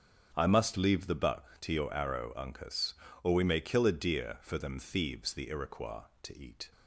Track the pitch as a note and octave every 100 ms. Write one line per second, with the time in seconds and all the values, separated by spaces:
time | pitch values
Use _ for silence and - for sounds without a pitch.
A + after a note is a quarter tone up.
0 | _ _ _ - F2 G#2+ - - F#2+ F#2+
1 | E2 D#2 D#2 A#1+ - - - D#2 D2 D2
2 | C#2 B1+ A#1+ A#1 C2 - - - - -
3 | - - F2+ F2+ F2+ E2 - B2 A#2 E2
4 | F2 D2 A#1 - - D#2 D2 C2+ - G2
5 | D2+ A1+ - - A#1+ D2 C2+ - A1+ A1
6 | - _ - - C2 A1 - _